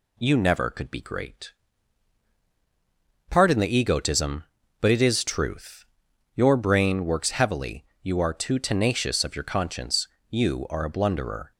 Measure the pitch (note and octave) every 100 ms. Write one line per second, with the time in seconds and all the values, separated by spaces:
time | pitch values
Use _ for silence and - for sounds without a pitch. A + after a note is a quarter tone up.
0 | _ _ B2 C#3+ F#2 E2+ A#1+ - - A#1
1 | - - - _ - _ _ _ _ _
2 | _ _ _ _ _ _ _ _ _ _
3 | _ _ _ F3 F#3+ B2+ F#2+ B2 A2+ D2+
4 | - D2 D2 C#2+ - _ _ _ G#2+ A#2
5 | B2+ A2+ - - C2 - - - _ _
6 | _ _ _ - B2+ C3+ G#2 G2 G2 F#2+
7 | E2+ D#2+ - - A#2+ D#2+ C2 A1+ _ _
8 | F#2 F2+ E2 - - C3 - G2 A2+ -
9 | C2+ - D#2 C#2+ - G2 F2 - B1+ -
10 | - _ _ A2+ A2+ B1+ C2+ D#2 D#2 E2
11 | G2+ D#2+ B1 G#1+ -